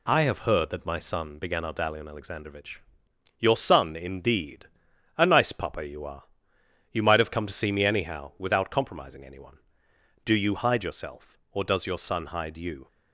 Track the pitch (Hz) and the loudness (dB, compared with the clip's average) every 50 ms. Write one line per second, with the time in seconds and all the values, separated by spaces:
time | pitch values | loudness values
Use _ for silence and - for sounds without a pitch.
0 | _ - 123 156 156 135 101 - - 117 107 87 80 78 - 85 - 82 82 85 | _ 2 2 2 4 2 0 0 2 2 4 4 2 0 -4 -6 -4 -4 -4 -4
1 | - - - 85 80 78 73 73 95 87 85 85 82 80 80 - 82 78 78 78 | -4 -4 -4 -4 -4 -6 -10 -10 -6 -4 -4 -4 -4 -4 -4 -4 -4 -4 -4 -8
2 | 76 76 76 73 69 - 87 78 76 76 71 73 - - - - _ _ _ _ | -12 -12 -14 -14 -12 -12 -12 -12 -12 -14 -16 -16 -16 -16 -18 -20 _ _ _ _
3 | _ _ _ _ _ - _ _ 117 110 113 - - - 185 151 98 80 78 80 | _ _ _ _ _ -20 _ _ 4 4 4 4 6 6 6 6 6 2 -4 -6
4 | 85 90 95 92 87 120 117 98 78 71 - - - - _ _ _ _ _ _ | -6 -6 -6 0 0 2 2 2 -2 -6 -12 -18 -20 -20 _ _ _ _ _ _
5 | _ _ _ - 170 185 170 143 - - - - - 76 - - 78 73 73 73 | _ _ _ 2 4 6 6 6 6 4 -4 -6 -6 -6 -6 -8 -10 -8 -10 -10
6 | 73 71 69 71 - _ _ _ _ _ _ _ _ _ _ _ _ _ _ 113 | -10 -10 -12 -14 -20 _ _ _ _ _ _ _ _ _ _ _ _ _ _ 2
7 | 107 107 107 110 113 - - 117 107 101 - - - 104 101 98 98 101 110 104 | 6 8 8 8 6 2 0 -4 -2 -2 -4 -2 0 0 2 4 4 4 2 2
8 | 82 80 82 73 71 71 _ - 92 92 101 95 95 - - - 143 - 104 76 | -2 -4 -10 -10 -12 -14 _ -8 -2 2 2 2 2 0 -2 -2 -2 -2 -8 -14
9 | 67 67 65 67 69 65 67 67 67 67 - _ _ _ _ _ _ _ _ _ | -14 -14 -16 -18 -18 -18 -18 -18 -20 -20 -20 _ _ _ _ _ _ _ _ _
10 | _ _ _ _ _ - 110 107 98 104 98 - - 120 123 117 - 82 - - | _ _ _ _ _ 2 2 2 2 0 -2 0 0 0 0 0 -2 -6 -8 -8
11 | - 73 64 - - _ _ _ _ _ _ 98 98 - 98 92 - 95 90 87 | -10 -12 -12 -16 -20 _ _ _ _ _ _ -6 0 0 0 0 0 -4 -4 -4
12 | - - 95 85 82 - 90 85 80 80 78 80 85 87 76 67 65 _ _ _ | -4 -4 -4 -4 -4 -6 -6 -6 -6 -6 -8 -8 -8 -8 -8 -8 -14 _ _ _
13 | _ _ | _ _